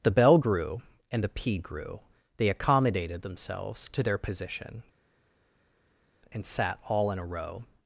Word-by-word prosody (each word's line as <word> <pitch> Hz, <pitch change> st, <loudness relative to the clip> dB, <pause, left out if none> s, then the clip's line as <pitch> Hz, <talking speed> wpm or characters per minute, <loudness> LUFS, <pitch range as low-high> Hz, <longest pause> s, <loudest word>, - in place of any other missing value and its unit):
The 115 Hz, -, +5 dB
bell 125 Hz, -, +9 dB
grew, 115 Hz, -, -1 dB, 0.3 s
and 115 Hz, -2 st, -1 dB
the 105 Hz, -, -1 dB
pea 110 Hz, -3 st, -4 dB
grew, 85 Hz, -, -11 dB, 0.4 s
they 110 Hz, -, +2 dB
accommodated 95 Hz, -, +2 dB
themselves 95 Hz, -3 st, -6 dB
to -, -, 0 dB
their 100 Hz, -, 0 dB
position, 110 Hz, +5 st, -6 dB, 1.5 s
and -, -, -9 dB
sat -, -, +4 dB
all 105 Hz, -1 st, +1 dB
in 95 Hz, -, -5 dB
a 90 Hz, -, -8 dB
row. 85 Hz, +7 st, -9 dB
105 Hz, 145 wpm, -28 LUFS, 95-120 Hz, 1.5 s, bell